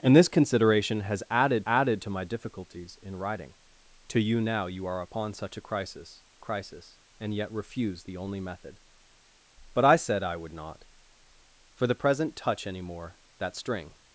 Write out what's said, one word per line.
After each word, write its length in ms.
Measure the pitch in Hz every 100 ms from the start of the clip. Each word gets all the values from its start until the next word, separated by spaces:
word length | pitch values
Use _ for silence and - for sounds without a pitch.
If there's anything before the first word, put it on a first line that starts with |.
And 140 | 131
this 120 | 143 175
consideration 720 | 170 143 117 110 107 - 107
has 220 | 101 101 -
added 360 | 117 139 117
added 360 | 104 120 135 107
to 100 | 110
my 120 | 95
difficulties 760 | 90 113 113 - 92 90 87 -
in 160 | 98 92
writing 380 | 95 107 69 - _ _ _ - -
to 120 | 117
you 180 | 107 117
now 260 | 113 110 92
you 180 | 92
are 160 | 92 92
upon 320 | 90 113 107
such 240 | 101 98 -
a 40 |
crisis 640 | - 104 92 - - - _ _
crisis, 600 | - 104 98 - - _ _ _
and 160 | 107
yet 160 | 104 104
refuse 540 | 110 - 127 110 87
the 120 | - 90
only 220 | 98 98
method 400 | 92 87 71 - _ _ _ _ _ _ _ _ -
but 120 | -
I 100 | 135
said, 260 | 165 - 101
I 140 | 92
would 180 | 85 82
not 320 | 80 78 - - _ _ _ _ _ _ _ _
for 120 | _
the 100 | 123
present 420 | 123 143 139 156 -
touch 280 | - 107
any 160 | 101 92
more 360 | 90 85 85 - _ _
that 180 | 92 -
string. 340 | - 107 73 - _